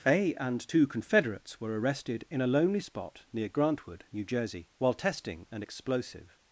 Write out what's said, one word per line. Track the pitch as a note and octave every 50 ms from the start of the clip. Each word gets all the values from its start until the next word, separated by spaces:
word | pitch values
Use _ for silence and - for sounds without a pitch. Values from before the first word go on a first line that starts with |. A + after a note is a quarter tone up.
| -
Fay | C3 D3 F#3+ G#3 E3+ - -
and | C#3 B2+ B2 A#2 -
two | - - E3 D3
confederates | C#3 - A2+ - - - G#3+ D#3+ A#2 G2+ - _ - - -
were | A#2 A2 A2
arrested | G#2+ A2 C3+ C#3 - - - A#2 A2 - _
in | D#3+ C3
a | B2+
lonely | B2 B2+ C#3+ E3 F#3 G3+ G3+
spot | E3+ - _ - F2+ E2 _ - - _ -
near | A2+ A2 G#2
Grantwood, | - C#3+ D3 D#3 D#3 - - - E2+ E2 - _ -
New | G#2 G2+
Jersey, | - B2 A#2+ A#2 G#2 - F2+ E2+ _ _
while | _ C3 B2+ A#2+
testing | - - F#3+ - - - A2+ E2+ D#2+ F#2 _
an | A#2 G#2+
explosive. | G#2 - - - - C3 C3 B2+ A#2+ - - F2 E2+ F2+ _ _ _ _